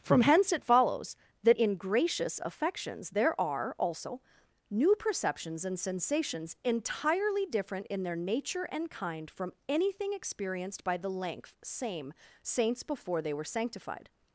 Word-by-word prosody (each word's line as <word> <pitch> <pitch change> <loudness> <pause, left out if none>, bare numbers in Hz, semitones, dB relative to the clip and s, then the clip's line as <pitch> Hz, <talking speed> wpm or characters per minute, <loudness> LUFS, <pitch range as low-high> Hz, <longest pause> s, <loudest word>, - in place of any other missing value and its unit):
From - - +6
hence 335 - +7
it 320 - 0
follows 245 +1 +4 0.3
that 235 +1 +7
in 215 -4 +2
gracious 215 - +1
affections 360 +7 -4
there - - +2
are - - -1
[also] 175 +9 -3 0.5
new 295 - +5
perceptions 180 - -1
and 185 -1 -3
sensations 185 - 0
entirely 330 - +1
different 200 - -4
in 195 -2 -4
their 175 -1 -3
nature 230 - -2
and 330 -1 -5
kind 160 -5 -7
from 185 -1 -7
anything 395 +7 0
experienced 190 - -4
by 180 -1 0
the 195 +2 -5
length 185 -3 -7
[same] 165 - -3 0.3
saints 240 0 +3
before 180 - -3
they 150 -1 -3
were 150 +1 -5
sanctified... 230 +7 -4
225 Hz, 140 wpm, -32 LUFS, -, 0.5 s, hence